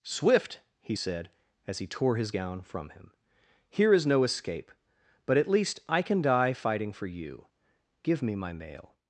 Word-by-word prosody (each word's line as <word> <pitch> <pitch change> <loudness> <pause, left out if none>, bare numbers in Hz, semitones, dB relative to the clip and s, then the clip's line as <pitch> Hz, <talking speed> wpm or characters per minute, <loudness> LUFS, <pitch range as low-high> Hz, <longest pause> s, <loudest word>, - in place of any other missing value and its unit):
"Swift!" - - +2 0.2
he - - -5
said, 85 -1 -5 0.4
as - - -5
he - - -7
tore 130 -3 0
his 110 -2 -3
gown 95 -2 -5
from 90 -4 -10
him, - - -23 0.6
"here 210 +1 +5
is 175 -5 +5
no 135 -2 +5
escape, 125 0 -3 0.5
but 130 +1 +3
at 150 - +4
least 200 0 +2
I 165 +2 +3
can 195 -1 0
die 130 -2 +4
fighting 110 -4 -3
for 100 - -9
you. 85 -5 -11 0.6
Give 165 -3 0
me 110 -4 -2
my 95 -3 -6
mail." 80 -4 -15
115 Hz, 180 wpm, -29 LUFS, 95-145 Hz, 0.6 s, here